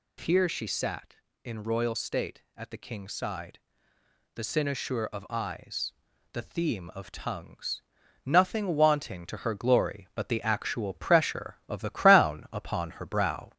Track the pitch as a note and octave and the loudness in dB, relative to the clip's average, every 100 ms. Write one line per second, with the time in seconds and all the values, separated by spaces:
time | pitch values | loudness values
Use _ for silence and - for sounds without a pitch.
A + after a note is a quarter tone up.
0 | _ - - F#3 F3+ - A2 - A2+ F2 | _ -10 0 2 2 -4 -6 -4 -4 -6
1 | _ _ _ _ - A2 G#2+ A2+ A#2 A2+ | _ _ _ _ -10 -6 -2 0 0 -2
2 | - C3+ F#2+ - _ - A2+ - - G#2+ | -4 -4 -4 -10 _ -14 -12 -12 -10 -10
3 | G2 - A2+ F2+ F2 - _ _ _ _ | -10 -6 -6 -6 -10 -16 _ _ _ _
4 | _ _ _ - A#2 D#3 C#3+ C#3 - B2 | _ _ _ -8 -2 -2 0 -4 -2 -2
5 | A2 G#2 G2+ A#2 G2 E2+ - - - _ | -2 -6 -6 -4 -4 -6 -10 -8 -8 _
6 | _ _ _ B2 - - E3+ G2+ F2 G2 | _ _ _ -8 -6 -2 0 -2 -6 -10
7 | - - - F#2 F2 - - - _ _ | -10 -8 -6 -6 -10 -12 -8 -8 _ _
8 | _ _ - E3+ F#3 A3 G3+ D3 D#3 D3 | _ _ 4 4 4 -2 -2 6 6 4
9 | - F2+ F2 G#2 A#2 G#2 A#2+ B2 F2+ F2 | -2 -10 -8 -4 -4 0 4 4 4 -4
10 | - - - A2+ A2 G#2+ - - G2+ - | -10 -8 -2 0 0 -2 -2 -4 -4 -6
11 | - E3 - - - - - G#2 - - | 4 4 4 -6 -10 -14 -8 -6 -4 4
12 | G3 F#3+ F2 D2+ - G#2+ - F#2+ E2 - | 8 10 8 -2 -8 -8 -4 -2 -4 -6
13 | F2 G#2 F#2 C#2+ - | -4 0 0 -2 -10